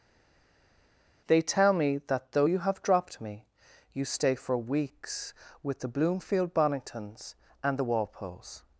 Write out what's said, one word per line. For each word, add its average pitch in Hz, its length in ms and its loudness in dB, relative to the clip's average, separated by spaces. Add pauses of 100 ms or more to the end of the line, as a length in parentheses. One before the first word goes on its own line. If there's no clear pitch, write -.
(1300)
They 165 140 6
tell 196 320 2
me 143 340 0
that 131 240 -4
though 147 160 4
you 175 140 2
have 190 240 -2
dropped - 380 0
me, 107 240 -10 (480)
you 135 120 -4
stay 131 300 0
for 127 220 -2
weeks 131 760 -6 (300)
with 139 180 -4
the 123 80 -4
Bloomfield 175 640 0
Boningtons 127 800 -2 (280)
and 139 140 0
the 135 80 0
Walpoles. 107 800 -4 (160)